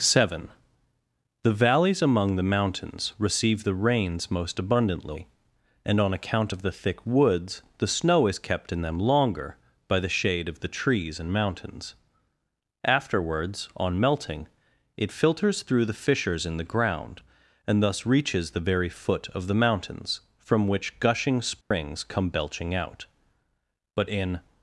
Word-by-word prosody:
Seven, - - +4 0.9
The 115 - +4
valleys 165 - +4
among 105 - +3
the 95 +2 +1
mountains 100 -2 -2
receive 110 +1 +2
the 100 -2 +1
rains 95 -5 0
most 85 -2 -3
abundantly, 100 -3 -1 0.6
and 105 +1 +3
on 100 -2 +3
account 110 +2 -1
of 95 -2 -7
the 95 -3 -2
thick 95 +2 -5
woods 115 -8 +2 0.2
the - - 0
snow 170 -4 +4
is 95 - -1
kept - - -4
in 85 - -3
them 80 0 -4
longer 125 - +2 0.3
by 95 - +2
the 95 - -3
shade 85 -1 0
of - - -8
the - - -8
trees 90 - -1
and 80 +2 -6
mountains. 100 -3 -3 0.9
Afterwards, 80 +4 0
on 90 0 -1
melting, 110 - 0 0.5
it - - -3
filters 190 +6 +2
through 125 -3 +2
the 110 -1 -6
fissures 95 - +1
in 80 -2 -5
the 85 +1 -7
ground, 110 - -1 0.4
and 105 0 +2
thus 100 -1 +1
reaches 115 - +2
the 85 -1 -5
very 90 -2 +1
foot - - -3
of 95 -2 -7
the 100 +3 +1
mountains, 115 -6 0 0.2
from 110 -3 +2
which 100 0 -2
gushing 120 +2 +2
springs 85 -10 -3
come 95 -3 -2
belching 85 +3 -4
out. 90 -3 -5 0.9
But - - 0
in. 95 -3 -3
100 Hz, 150 wpm, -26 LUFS, 90-115 Hz, 0.9 s, Seven